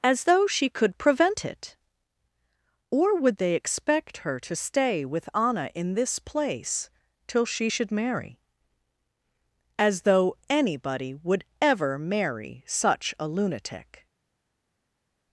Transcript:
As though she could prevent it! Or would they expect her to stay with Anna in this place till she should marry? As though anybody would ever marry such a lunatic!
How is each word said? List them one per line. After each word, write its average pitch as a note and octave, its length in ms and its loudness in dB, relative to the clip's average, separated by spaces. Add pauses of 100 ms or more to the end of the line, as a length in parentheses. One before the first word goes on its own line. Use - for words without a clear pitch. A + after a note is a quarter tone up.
As B3+ 220 2
though F#4+ 260 6
she C4+ 220 0
could - 300 0
prevent E4 440 4
it! - 320 -10 (1160)
Or F#4 260 2
would C4 220 2
they F3 160 2
expect - 640 -2
her C3+ 220 -4
to - 140 -8
stay A3 520 0
with D#3 280 -4
Anna A3 400 0
in F3+ 200 -4
this B3 240 -2
place - 720 -4 (360)
till A#3 200 0
she A3+ 240 -2
should A3 240 -4
marry? A3+ 460 -4 (1400)
As G#3 220 2
though F#3+ 340 4 (140)
anybody C#3 680 -2
would F3 300 -2 (160)
ever F3 360 2
marry C#3+ 720 -4
such - 540 0
a D#3 80 -4
lunatic! D#3+ 720 -6 (1300)